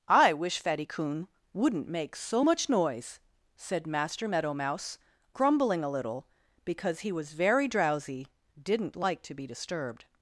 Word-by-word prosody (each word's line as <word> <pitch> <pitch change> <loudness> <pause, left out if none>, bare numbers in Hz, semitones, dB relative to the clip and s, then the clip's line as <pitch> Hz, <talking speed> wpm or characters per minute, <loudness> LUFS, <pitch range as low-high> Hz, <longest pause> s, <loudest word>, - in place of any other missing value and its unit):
"I - - +9
wish 175 +4 -2
Fatty 150 -1 -1
Coon 155 +2 -4 0.3
wouldn't 270 +11 +1
make 160 -3 -5
so 235 +4 0
much 335 +1 +4
noise," - - 0 0.4
said 170 -4 -4
Master 155 +8 -2
Meadow 160 -6 0
Mouse, 140 +4 -4 0.4
grumbling 265 - +3
a 140 - -2
little 130 -1 -5 0.4
because 175 -1 -3
he 210 0 -4
was 155 -3 -6
very 215 - +4
drowsy 150 - 0 0.3
didn't 205 0 -1
like 180 -3 -1
to 150 - -11
be 135 -1 -10
disturbed. 130 +1 -7
165 Hz, 155 wpm, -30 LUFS, 150-205 Hz, 0.4 s, I